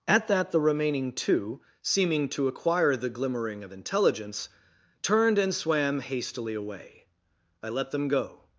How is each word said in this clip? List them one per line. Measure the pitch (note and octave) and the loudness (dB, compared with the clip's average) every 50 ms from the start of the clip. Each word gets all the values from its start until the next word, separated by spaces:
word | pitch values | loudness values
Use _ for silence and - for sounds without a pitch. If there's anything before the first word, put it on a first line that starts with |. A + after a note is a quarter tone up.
| _ | _
At | - F3 A3+ - | 4 4 4 4
that | - G3+ F#3 E3+ - | 2 2 2 2 2
the | - D#3+ | 2 4
remaining | D3+ D#3 D3 D3+ D3+ D3+ D3 C3+ C3 B2+ B2 | 4 4 2 2 0 0 0 0 -2 -4 -4
two, | - - - F3+ A#2+ G2 G#2 B2+ D3+ _ _ _ _ | -4 0 2 2 2 2 -4 -8 -10 _ _ _ _
seeming | - - - G3 F#3+ E3+ D#3+ D3+ C#3+ C3+ | -4 -2 0 0 2 2 2 0 0 -2
to | - D#3 C#3 | -2 -2 -2
acquire | C3 B2+ - - E3+ E3+ F3+ E3+ D3 C3+ | -2 -2 0 0 0 2 4 4 2 2
the | A#2+ A#2+ B2 | 2 -2 -4
glimmering | G#2+ A#2 C3 C3 B2+ A#2+ A2+ A2 G#2 G#2 G2+ | -4 -2 -4 -2 -2 -2 -4 -4 -6 -8 -10
of | F#2 | -12
intelligence, | F#2+ F#2+ F#2 - F#3+ G3+ G3+ D#3+ A#2+ G#2+ G#2 G#2 G#2 - - - _ _ _ _ _ _ _ _ _ _ | -12 -12 -8 -2 0 4 4 4 4 2 -8 -8 -10 -10 -12 -12 _ _ _ _ _ _ _ _ _ _
turned | - - G#3 A3 A3+ A3+ G#3+ | -2 0 2 4 4 4 4
and | G3+ G3 F#3+ F#3 | 2 2 0 -2
swam | - - D#3 D#3 D3+ C#3+ C#3+ C#3+ C#3 | -2 -2 0 2 2 2 0 0 -2
hastily | B2+ - C3+ B2+ A#2+ - - B2+ A2+ A2+ A2 | -4 -4 -4 -4 -4 -6 -8 -6 -6 -4 -4
away. | G#2 G#2 G#2 G2+ E2+ C#2 - - - _ _ _ _ _ _ _ _ _ _ _ _ | -4 -6 -6 -8 -10 -14 -18 -20 -20 _ _ _ _ _ _ _ _ _ _ _ _
I | - A2+ | -8 -6
let | A#2 C3 C#3 C3+ | -4 -4 -4 -2
them | - C#3+ C#3+ | -2 -2 0
go. | C#3 C3 - G2 - - - _ _ _ | 0 0 0 0 -2 -10 -20 _ _ _